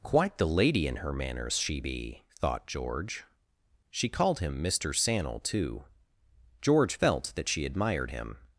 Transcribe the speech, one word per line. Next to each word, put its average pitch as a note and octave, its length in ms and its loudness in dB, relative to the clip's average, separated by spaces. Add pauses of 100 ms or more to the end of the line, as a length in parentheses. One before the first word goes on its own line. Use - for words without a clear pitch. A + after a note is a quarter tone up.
"Quite E3+ 360 2
the F2 80 4
lady F#2 400 4
in B1 100 -2
her D2 160 -4
manners B1 460 -4
she D2 200 -2
be," A#1+ 460 -6 (160)
thought B1+ 260 0
George. C2 580 -6 (640)
She - 180 -2
called F3+ 320 0
him C#2+ 220 -2
"Mister D#2+ 320 0
Sannel," D#2+ 500 0
too. C#2 400 -2 (760)
George C#3+ 340 4
felt F#2 400 0
that - 140 -4
she D2 180 -2
admired C#2 460 0
him. A1+ 280 -8 (220)